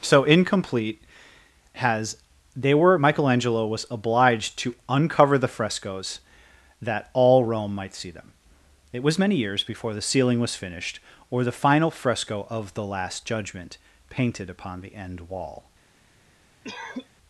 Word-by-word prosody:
So, 145 -3 +6
incomplete 150 - +2 0.7
has 110 -1 -2 0.4
they 140 +2 +1
were, 180 +5 +6
Michelangelo 125 -7 +2
was 110 +1 -5
obliged 115 0 +2
to 125 -2 -4
uncover 140 +1 +4
the 130 -1 0
frescoes 100 -5 -6 0.6
that - - -5
all 125 0 +6
Rome 105 -3 -4
might 95 -1 -10
see 95 - -11
them. 85 - -21 0.6
It 125 +1 -9
was 155 +4 +1
many 195 +1 +3
years 100 - -1
before 115 0 -8
the 105 - -8
ceiling 125 -2 +2
was 120 -1 -2
finished 90 -3 -9 0.3
or 125 0 -1
the 120 - -2
final 145 +5 +3
fresco 110 -7 -4
of 110 -4 -8
the 110 - -7
Last 95 -2 -7
Judgment 95 -6 -8 0.3
painted 120 -7 -4
upon 90 0 -13
the 95 - -19
end 90 -4 -14
wall. 95 -1 -12
115 Hz, 140 wpm, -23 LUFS, 100-135 Hz, 0.7 s, So